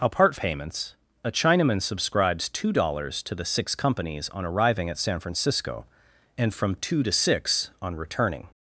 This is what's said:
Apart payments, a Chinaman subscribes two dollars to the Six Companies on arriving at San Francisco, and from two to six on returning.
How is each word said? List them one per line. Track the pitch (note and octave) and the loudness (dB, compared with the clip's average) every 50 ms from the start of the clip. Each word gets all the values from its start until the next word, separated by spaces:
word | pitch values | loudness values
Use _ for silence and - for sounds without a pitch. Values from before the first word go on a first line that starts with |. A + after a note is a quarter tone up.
| C3 | 0
Apart | A#2 - - F#3+ F#3 C3+ | 0 4 6 4 4 4
payments, | - - F2+ D#2 C#2+ C#2+ D#2+ - - - - - _ _ _ _ _ - | 0 -2 -2 -2 -2 -6 -8 -8 -8 -10 -10 -14 _ _ _ _ _ -6
a | A#2 | -4
Chinaman | - - - D#3+ E3+ F3+ E3 C3+ G#2+ F#2+ | -2 2 4 6 6 6 6 4 4 2
subscribes | - - G#2 F#2 - - - G#2 F#2+ F2+ F2 E2+ - | 0 -2 -4 -4 -4 0 2 4 4 4 2 0 -4
two | - - - - G#3+ | -8 -6 -4 -4 0
dollars | G3+ - F2+ D#2 D2 D2 D2 C#2 - - | 2 2 2 2 0 -2 -4 -6 -6 -8
to | - - G2+ | -8 -6 -6
the | F2 E2+ | -6 -4
Six | - - - G#2+ - - | -2 -2 -2 -2 -2 -4
Companies | - - C#3 B2+ - E2+ E2 D2+ D2 D2 - | 0 0 0 0 0 -2 -4 -6 -6 -8 -8
on | - G2 F#2 | -6 -6 -4
arriving | E2+ F2 G2+ A2+ A#2+ A2+ G2 E2+ E2+ | -2 2 4 4 4 4 2 -2 -4
at | D#2 | -4
San | - - A2 F#2 E2 | -2 -2 -2 -2 -2
Francisco, | - F2+ E2+ - - C#3+ - - - - - A1 - _ _ _ _ _ _ _ _ _ _ | -4 -6 -6 -2 -2 0 -2 -2 -4 -6 -8 -8 -12 _ _ _ _ _ _ _ _ _ _
and | - A#2+ A2 | -2 -2 -2
from | G#2 - G#2+ G2 F#2+ | 0 0 -2 -2 -2
two | - - - F3 D3+ B2+ | -2 -2 -2 0 0 2
to | G#2+ | 2
six | F2+ - - F#3 C#3 D#2+ - - - - - - _ _ | 0 2 2 2 2 2 0 -2 -2 -2 -2 -6 _ _
on | - F2+ F2 | -6 -6 -6
returning. | D#2 D#2+ - - - A#2+ G2+ D#2+ B1+ - - _ _ _ | -6 -8 -6 0 0 2 2 0 -4 -10 -16 _ _ _